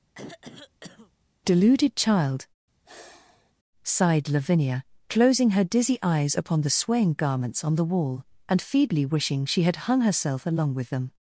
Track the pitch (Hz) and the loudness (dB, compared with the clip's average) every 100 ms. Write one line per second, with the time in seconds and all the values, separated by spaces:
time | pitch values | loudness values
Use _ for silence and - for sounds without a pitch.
0 | _ - - 679 - - 285 _ - - | _ -18 -18 -18 -20 -20 -20 _ -20 -20
1 | 214 _ _ _ - 175 208 269 294 - | -20 _ _ _ 2 4 6 4 2 0
2 | 220 202 139 135 - _ _ _ _ - | 2 2 2 -4 -8 _ _ _ _ -20
3 | - - _ _ _ _ _ _ - - | -20 -20 _ _ _ _ _ _ -8 0
4 | 180 156 143 143 139 175 135 127 - - | 2 2 0 -2 0 0 0 -4 -8 -20
5 | _ 220 247 247 240 190 185 233 247 247 | _ 2 4 4 2 2 2 0 0 -2
6 | 185 156 143 170 - 160 143 - - 240 | 0 0 0 -2 -2 -2 0 -2 -2 0
7 | 196 147 147 131 123 - 156 160 165 185 | 0 0 -2 -2 -4 -4 -2 -2 0 -2
8 | 143 127 - - - 175 - 277 285 151 | -2 -6 -12 -20 -2 -2 0 0 0 0
9 | 139 156 - 139 139 - 170 170 - 262 | 0 -2 -2 -4 -2 0 0 0 -2 2
10 | 226 175 151 131 170 160 151 131 127 131 | 2 0 -2 -4 -2 -2 -2 -2 -4 -4
11 | 127 _ _ | -6 _ _